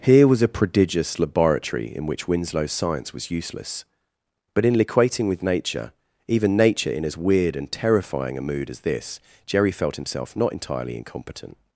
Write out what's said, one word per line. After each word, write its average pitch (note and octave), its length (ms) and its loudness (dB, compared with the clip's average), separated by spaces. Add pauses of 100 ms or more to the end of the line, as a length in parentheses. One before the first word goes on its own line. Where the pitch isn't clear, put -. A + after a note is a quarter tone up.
Here C3+ 240 8
was B2+ 140 4
a A#2 60 4
prodigious F2+ 720 0
laboratory D2 760 0
in D#2 120 -6
which - 200 -6
Winslow's E2+ 440 -2
science D#2+ 420 -4
was - 160 -12
useless, - 560 -8 (680)
but G#2 100 2
in A#2+ 100 4
liquating A#2 520 4
with F#2 160 -2
nature E2 500 -4 (340)
even G#2 300 2
nature A2 340 4
in D#2 140 -4
as D2+ 120 -6
weird F2 380 2
and C#2+ 160 -8
terrifying C#2+ 640 -2
a C2 60 -6
mood C#2+ 300 -6
as A#1+ 80 -14
this - 400 -6 (260)
Jerry G2+ 260 2
felt D#2 260 -4
himself - 380 -10
not A2+ 180 -2
entirely B1 440 -8
incompetent. - 640 -14 (140)